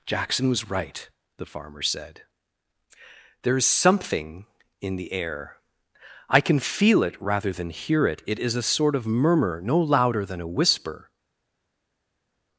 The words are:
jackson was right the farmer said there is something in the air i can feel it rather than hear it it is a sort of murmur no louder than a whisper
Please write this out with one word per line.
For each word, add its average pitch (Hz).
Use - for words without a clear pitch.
jackson 107
was 117
right 92
the 87
farmer 73
said 76
there 127
is 127
something 92
in 95
the 90
air 82
i 135
can 143
feel 202
it 87
rather 101
than 87
hear 151
it 80
it 104
is 120
a 120
sort 151
of 120
murmur 117
no 117
louder 123
than 90
a 85
whisper 87